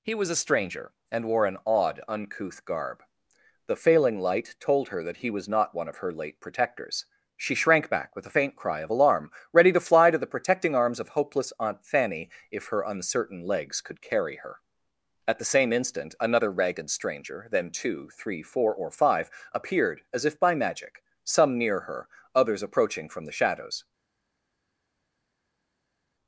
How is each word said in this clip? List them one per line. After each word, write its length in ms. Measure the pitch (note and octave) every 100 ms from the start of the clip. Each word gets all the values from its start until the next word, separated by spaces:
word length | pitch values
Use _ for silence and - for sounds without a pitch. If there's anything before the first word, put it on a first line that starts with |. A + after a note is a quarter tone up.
He 120 | -
was 160 | A3 F#3
a 40 |
stranger, 580 | E3 - C3 F#2 D2 - _ _
and 140 | A#2
wore 200 | A2+ A2+
an 140 | G2+ F#2+
odd, 360 | - A2 E2+ D2 -
uncouth 580 | G#2+ G2+ - F#2+ -
garb. 380 | - E2 C2+ A#1+ _ _ _ _ _ _ -
The 80 |
failing 440 | A2 E3 E3 C3 G#2
light 360 | F#2 F#2+ - -
told 300 | - C#3 B2
her 140 | F#2+
that 140 | E2 F2
he 120 | B2
was 180 | G2+ F#2
not 280 | A2 -
one 120 | E2+ E2
of 100 | -
her 140 | F#2
late 280 | D#2 D#2 -
protectors. 680 | - - B2 - - - - _ _ _
She 160 | -
shrank 340 | A#2+ - D#3+ -
back 280 | F2+ -
with 100 | -
a 100 | -
faint 220 | D3+ C#3
cry 240 | - F#2+ D#2
of 140 | D#2+
alarm, 400 | A#2 C#3+ F2+ D2+ - -
ready 200 | E3 F3+
to 80 | F3
fly 300 | - E3 E3
to 80 | D#3+
the 80 | C3+
protecting 480 | B2 - F#3 E3
arms 260 | C3+ A#2+ A#2+
of 80 | G#2+
hopeless 420 | - D3 C#3+ B2 -
Aunt 260 | A2 G2+ _
Fanny 420 | C#3+ A2+ E2 - - _
if 160 | G#2 -
her 160 | G#2+
uncertain 600 | G#2 G2 F2 B2+ - F#2
legs 380 | F2 F#2 C#2 -
could 220 | - E2+
carry 340 | - A2 D#2+ -
her. 240 | - - _ _ _ _ _ _ -
At 120 | A2+
the 60 |
same 280 | A2+ C3+ B2+
instant 420 | A#2+ C3 - C#2+ -
another 300 | A#2 A#2 G#2+
ragged 400 | F#2 F2+ F2+ D#2
stranger, 580 | - G2 D2 C#2+ C#2+ A2+
then 200 | G#2 F2
two, 400 | - C3 D#2 D2
three, 320 | - A2+ E2+
four, 320 | - C3 A2
or 160 | G2+ F2+
five, 400 | - D3 F2 D#2+ - -
appeared 500 | - - F#3 G#2 D2+ _
as 140 | B2 D3
if 120 | -
by 160 | F3+
magic, 480 | D#3+ G2+ E2 - - _ _
some 320 | - - D3 A#2+
near 240 | A#2 F#2+
her, 260 | - C2 - - _
others 260 | C3 A#2+ G2
approaching 480 | G2 - G#2+ - D#2
from 160 | -
the 80 | D2+
shadows. 540 | - A2 D#2+ B1 - _ _ _ _ _ _ _ _ _ _ _ _ _ _ _ _ _ _ _ _ _ _ _ _